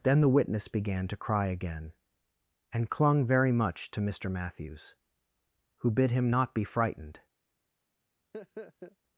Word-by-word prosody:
Then 140 +3 +5
the 145 - +6
witness 120 -6 +2
began 100 -3 -3
to 105 - -6
cry 105 -1 -1
again 80 -3 -7 0.8
and 115 -1 -2
clung 145 -2 +3
very 130 +1 +4
much 110 -8 -1
to 105 - -5
Mister 105 -1 -3
Matthews, 85 -4 -9 0.8
who 120 - 0
bid 130 +3 +3
him 125 -1 +1
not 125 +1 +1
be 110 -2 -1
frightened. 100 -10 -3
110 Hz, 130 wpm, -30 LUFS, 95-125 Hz, 0.8 s, the